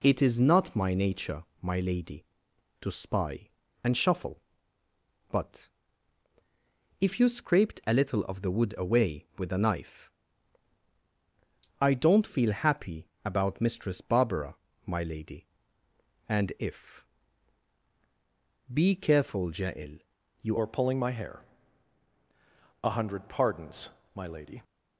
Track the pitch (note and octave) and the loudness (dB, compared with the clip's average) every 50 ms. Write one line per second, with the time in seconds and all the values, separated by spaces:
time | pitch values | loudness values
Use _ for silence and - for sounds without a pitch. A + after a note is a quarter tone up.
0 | - C#3 C3+ - C#3 B2+ A#2 A#2+ B2 C#3 E3+ F#3+ F#3 - - G#2 F#2+ F#2 F#2 F#2+ | 6 4 4 6 2 2 4 4 4 6 6 4 4 2 -2 -2 0 2 2 2
1 | G2 G2 F#2 - - - D2+ D2+ - _ _ _ - F2+ F2+ F#2 F#2 F#2 F2+ F2+ | 2 0 0 -2 -6 -6 -6 -8 -10 _ _ _ -4 -2 -2 0 0 -2 -2 -2
2 | E2 - D2 D2+ _ _ _ _ _ _ _ _ _ _ _ _ - G2 - - | -4 -8 -12 -14 _ _ _ _ _ _ _ _ _ _ _ _ -6 -4 -2 -4
3 | - - - G2+ F2 D2+ C#2 - - _ _ _ _ _ _ _ - A#2+ B2 - | -4 0 0 -2 0 -2 -6 -10 -12 _ _ _ _ _ _ _ 0 0 0 2
4 | - F#3 F3 - - - D2+ _ _ _ _ _ _ _ _ _ _ _ _ _ | 2 2 0 0 -4 -10 -10 _ _ _ _ _ _ _ _ _ _ _ _ _
5 | _ _ _ _ _ _ - G2+ - _ - - - _ _ _ _ _ _ _ | _ _ _ _ _ _ -2 -2 -2 _ -12 -20 -20 _ _ _ _ _ _ _
6 | _ _ _ _ _ _ _ _ _ _ _ _ _ _ _ _ _ _ _ _ | _ _ _ _ _ _ _ _ _ _ _ _ _ _ _ _ _ _ _ _
7 | G3 F#3 - - A#3+ B3 A#3+ - - - F3 F#3 G#3+ G#3+ - - _ - A#2 B2+ | 0 0 4 2 2 2 2 -2 -2 2 4 4 4 2 -2 -8 _ 0 2 2
8 | C#3 - - G#2+ - - G2 G2 G2 F#2+ F#2 A2 A#2 G#2 - - F#2 F2+ A2+ A#2+ | 2 2 0 -2 -2 -2 -6 -4 -4 -2 0 0 0 0 0 -6 -2 2 2 2
9 | A2+ F2 D2+ D2 - _ _ - F#2 E2 F#2 F#2+ G#2+ A2 F#2+ D2 - - - - | 2 2 -2 -8 -14 _ _ -6 -4 -2 0 0 2 0 0 -2 -6 -14 -20 -20
10 | - _ _ _ _ _ _ _ _ _ _ _ _ _ _ _ _ _ _ _ | -20 _ _ _ _ _ _ _ _ _ _ _ _ _ _ _ _ _ _ _
11 | _ _ _ _ _ _ _ _ _ _ _ _ _ _ _ _ C#3 C#3 C#3 B2+ | _ _ _ _ _ _ _ _ _ _ _ _ _ _ _ _ 2 2 2 4
12 | - D#3+ F#3+ G#3+ G#3 - - C3+ A#2+ A2 G2 - - D#3 C#3+ - - F#2+ D#2+ D#2+ | 4 6 6 4 4 2 0 2 2 2 0 2 0 0 0 0 -6 -10 -10 -10
13 | - _ _ _ _ G2+ F#2 G2 F#2+ G2 F#2+ - A#2 A#2 - - - F#2+ F2+ - | -12 _ _ _ _ -2 0 0 0 0 0 0 -2 -2 -2 -2 -6 -8 -8 -8
14 | - _ A#2 B2 B2+ A2+ G2 D#2+ C#2+ C#2+ - _ _ _ _ _ _ - F2+ F2 | -4 _ 2 2 2 2 -2 -6 -6 -8 -12 _ _ _ _ _ _ -6 -4 -4
15 | E2+ E2 D#2+ D#2 D#2 - - - _ _ _ _ _ _ _ _ _ _ _ _ | -4 -4 -6 -8 -10 -12 -14 -16 _ _ _ _ _ _ _ _ _ _ _ _
16 | _ _ _ _ _ - G#2+ G#2 G2+ F#2+ - - A#2 F2+ - - - - - - | _ _ _ _ _ -2 0 0 0 -2 -4 -6 -6 -6 -6 -10 -20 -20 -20 -20
17 | _ _ _ _ _ _ _ _ _ _ _ _ _ _ _ _ _ _ _ _ | _ _ _ _ _ _ _ _ _ _ _ _ _ _ _ _ _ _ _ _
18 | _ _ _ _ _ _ _ _ _ _ _ _ _ - A#2+ C#3 E3+ F#3+ F#3+ F3+ | _ _ _ _ _ _ _ _ _ _ _ _ _ -4 0 2 2 2 2 0
19 | - - D3 D3 C3+ - - G2 F#2 F2 E2 G2 F#2+ F#2 - - D2+ D2 D2+ - | 2 4 4 4 2 0 -4 -4 -4 -4 -4 -4 -6 -6 -6 -8 -12 -14 -16 -18
20 | _ _ _ _ _ _ _ _ - A2 A2 A2+ A2 G#2+ - - B2+ B2+ C3 C3 | _ _ _ _ _ _ _ _ -4 -2 0 0 -2 -2 -2 -2 -2 0 0 -2
21 | B2 B2+ B2 A#2 G2 C2 - - - _ _ _ _ _ _ _ _ _ _ _ | -2 -4 -4 -6 -8 -10 -12 -18 -20 _ _ _ _ _ _ _ _ _ _ _
22 | _ _ _ _ _ _ _ _ _ _ _ _ _ _ _ _ - A2+ A2+ A2+ | _ _ _ _ _ _ _ _ _ _ _ _ _ _ _ _ -4 -2 0 0
23 | A2 G#2 G2 F#2+ - - - - C3 A2+ F#2+ F2 D#2+ D2+ - - - - - _ | -2 -2 -4 -8 -8 -8 0 2 2 2 2 -4 -12 -14 -10 -10 -12 -12 -12 _
24 | _ _ _ G2+ F#2 E2+ E2 D#2 D2+ - - A#2 - _ _ _ _ _ _ | _ _ _ -10 -10 -10 -10 -12 -14 -14 -16 -18 -18 _ _ _ _ _ _